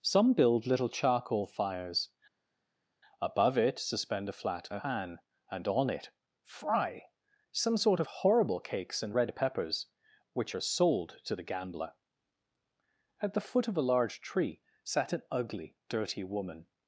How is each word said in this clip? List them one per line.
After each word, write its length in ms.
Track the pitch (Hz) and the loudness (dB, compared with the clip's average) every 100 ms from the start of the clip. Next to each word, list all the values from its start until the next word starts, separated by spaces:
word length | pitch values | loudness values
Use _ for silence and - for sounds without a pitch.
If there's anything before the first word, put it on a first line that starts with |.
Some 320 | - 196 233 | 4 6 6
build 320 | 254 123 117 | 6 6 4
little 240 | 120 127 123 | 2 0 0
charcoal 560 | - 139 123 - 110 | 2 2 2 0 -2
fires, 640 | 98 - 98 90 90 87 - _ _ _ _ _ _ _ _ _ - _ | -2 -2 -2 -2 -4 -4 -6 _ _ _ _ _ _ _ _ _ -20 _
above 360 | 90 - 113 131 | -4 2 4 4
it 220 | 120 131 | 2 0
suspend 480 | - 110 - 104 101 | -6 -4 -4 -4 -6
a 60 | |
flat 340 | - 104 87 - | -6 -6 -6 -8
pan, 500 | 101 139 120 92 85 _ _ _ | -8 -6 -6 -6 -12 _ _ _
and 180 | 92 98 | -6 0
on 220 | 104 135 | 0 0
it 200 | 82 - _ _ _ | -2 -8 _ _ _
fry 600 | _ - 208 208 110 92 - _ _ _ _ | _ -10 -2 0 0 -6 -18 _ _ _ _
some 260 | - 226 226 | -4 0 2
sort 240 | 214 175 | 4 2
of 80 | 156 | 0
horrible 520 | - 185 233 147 90 | 0 4 4 4 -2
cakes 440 | - 101 90 - | -4 -6 -4 -6
and 120 | 107 | -2
red 220 | 117 120 | 0 0
peppers, 520 | - 135 - 82 - - _ _ _ _ | 0 -2 -2 -4 -4 -8 _ _ _ _
which 220 | 123 117 | -6 -4
are 80 | 92 | -4
sold 580 | - - 175 113 82 - | -4 2 4 2 -2 -12
to 100 | - | -8
the 80 | 95 | -8
gambler. 520 | 85 92 92 82 78 _ _ _ _ _ _ _ _ _ _ _ _ _ | -4 -6 -6 -8 -8 _ _ _ _ _ _ _ _ _ _ _ _ _
At 100 | 202 | -4
the 80 | 202 | -4
foot 260 | - 254 233 | 0 -2 0
of 100 | 175 | 0
a 40 | |
large 400 | 127 127 113 - | 2 4 2 -2
tree 400 | - 185 127 - _ _ | -4 -2 -2 -4 _ _
sat 280 | - 147 127 | -4 -2 -2
an 100 | 165 _ | -6 _
ugly, 440 | 131 117 98 78 _ _ | -4 -2 -6 -10 _ _
dirty 340 | 113 104 - | -4 -4 -6
woman. 440 | 92 101 92 82 85 _ | -4 -4 -4 -10 -16 _